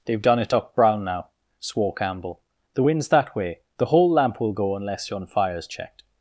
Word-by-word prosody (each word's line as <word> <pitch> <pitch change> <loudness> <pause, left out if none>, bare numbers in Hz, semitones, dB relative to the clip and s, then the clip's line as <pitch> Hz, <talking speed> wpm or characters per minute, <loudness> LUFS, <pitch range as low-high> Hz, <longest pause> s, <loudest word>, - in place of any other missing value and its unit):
"They've 115 -2 -2
done 120 +1 +5
it 115 - -3
up - - 0
brown 105 -2 +4
now!" 90 -2 -6 0.3
swore - - -2
Campbell. 95 -2 -6 0.3
"The 130 - +1
wind's 150 +2 +2
that 150 -4 +4
way. 85 -2 -5 0.2
The - - +1
whole 175 +3 +5
lamp 145 -7 +2
will 110 -2 -1
go 100 0 -2
unless 100 0 -6
yon 95 -3 -8
fire's 90 -3 -2
checked." - - -13
105 Hz, 205 wpm, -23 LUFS, 95-130 Hz, 0.3 s, done